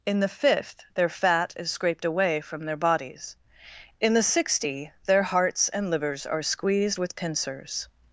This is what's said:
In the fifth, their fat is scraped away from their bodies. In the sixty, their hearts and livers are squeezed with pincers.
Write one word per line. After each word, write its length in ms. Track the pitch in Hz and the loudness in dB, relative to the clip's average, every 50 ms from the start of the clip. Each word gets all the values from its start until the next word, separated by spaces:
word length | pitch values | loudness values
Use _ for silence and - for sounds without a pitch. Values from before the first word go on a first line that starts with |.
| _ | _
In 140 | 202 202 202 | 0 2 2
the 80 | 196 | 0
fifth, 560 | 196 - - - 285 214 165 - - - - - _ _ | 0 -2 2 4 4 4 4 0 -8 -16 -20 -20 _ _
their 140 | - 175 165 | 0 0 0
fat 440 | - - - 185 170 165 175 - - | 0 2 2 4 4 4 0 -2 -6
is 120 | - 170 165 | -8 -6 -6
scraped 360 | - - - 175 165 - - | -6 -2 0 -2 -2 0 -2
away 360 | 165 160 185 196 180 156 151 | -2 0 2 2 2 0 -2
from 240 | 147 - 165 151 156 | -4 -6 -10 -8 -6
their 100 | 156 156 | -6 -4
bodies. 580 | 147 165 170 165 156 135 127 - 156 - - - _ _ _ - - - - - - - - _ _ | 0 2 2 2 2 0 -8 -14 -14 -16 -16 -16 _ _ _ -20 -20 -20 -20 -20 -20 -20 -20 _ _
In 140 | - 220 220 | 2 4 4
the 100 | 233 208 | 4 4
sixty, 680 | - - 339 330 - - - - 147 135 139 147 - _ _ - | 4 2 2 2 2 -2 -2 -2 -4 -6 -6 -10 -12 _ _ 2
their 160 | - 190 196 | 4 4 4
hearts 480 | 196 190 185 180 185 180 - - - - | 4 4 2 2 2 2 0 0 -2 0
and 220 | - 202 202 185 | 0 -2 0 0
livers 340 | 165 151 147 147 139 139 - | 0 0 0 -2 -4 -4 -4
are 160 | - - 156 | -4 -4 -2
squeezed 580 | 151 - - - - 196 196 202 202 208 202 | -2 -4 -4 -2 0 0 2 2 2 0 0
with 200 | 185 180 180 - | -2 -4 -4 -4
pincers. 720 | - 180 165 156 - - 139 135 139 156 - - - - - _ _ _ _ | -6 -6 -4 -4 -4 -4 -6 -8 -10 -12 -10 -10 -10 -10 -12 _ _ _ _